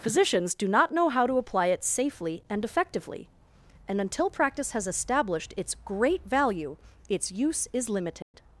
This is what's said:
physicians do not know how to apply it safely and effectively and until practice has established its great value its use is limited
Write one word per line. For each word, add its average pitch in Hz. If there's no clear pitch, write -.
physicians 226
do 202
not 240
know 330
how 247
to 262
apply 196
it 180
safely 185
and 208
effectively -
and 202
until 311
practice 277
has 202
established 196
its -
great 247
value 196
its 190
use 269
is 247
limited 185